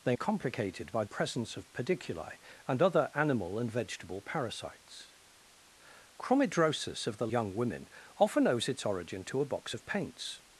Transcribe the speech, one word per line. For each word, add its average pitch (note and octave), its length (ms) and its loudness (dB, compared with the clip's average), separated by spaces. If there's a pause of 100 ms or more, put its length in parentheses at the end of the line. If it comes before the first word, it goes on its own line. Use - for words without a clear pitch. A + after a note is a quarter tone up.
They B2 120 4
complicated B2 760 -2
by A2 140 0
presence B2 540 -4
of G#2+ 160 -14
pediculi B2 640 -4 (300)
and C3 140 2
other E3 340 6
animal A#2 420 2
and A#2 140 -2
vegetable G2+ 500 -4
parasites. - 920 -8 (1040)
Chromidrosis F3+ 880 2
of A2+ 100 -4
the A#2+ 100 0
young A2 280 0
women G2 340 -2 (300)
often A#3 280 6
owes B2 220 2
its - 160 -4
origin F#2+ 400 -2
to C3 160 -2
a D3 40 2
box - 300 -6
of A2+ 120 -10
paints. - 560 -6 (180)